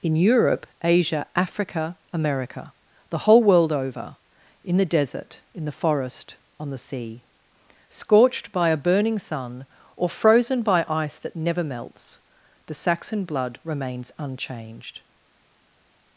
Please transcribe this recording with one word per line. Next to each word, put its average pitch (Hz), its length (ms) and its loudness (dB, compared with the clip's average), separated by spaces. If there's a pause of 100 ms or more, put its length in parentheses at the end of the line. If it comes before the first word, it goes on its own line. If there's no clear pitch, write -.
In 160 140 0
Europe, 185 500 4 (180)
Asia, 170 520 2
Africa, 175 600 -4 (140)
America, 139 640 -4 (380)
the 160 80 -4
whole 226 240 6
world 175 280 6
over; 131 460 -4 (460)
in 180 140 0
the 196 80 4
desert, 147 560 -2 (120)
in 165 120 -8
the 151 120 -8
forest, 143 600 -2 (220)
on 147 120 -6
the 131 80 -8
sea; 117 440 -10 (640)
scorched - 640 4
by 175 180 2
a 156 140 0
burning 208 360 2
sun, 127 480 -8 (300)
or 180 100 0
frozen 233 540 4
by 190 260 2
ice 156 300 -2
that - 180 -10
never 165 280 -2
melts; - 580 -10 (460)
the 160 60 -8
Saxon 185 520 -2
blood 127 400 -4
remains 131 520 -6
unchanged. 123 840 -10 (1160)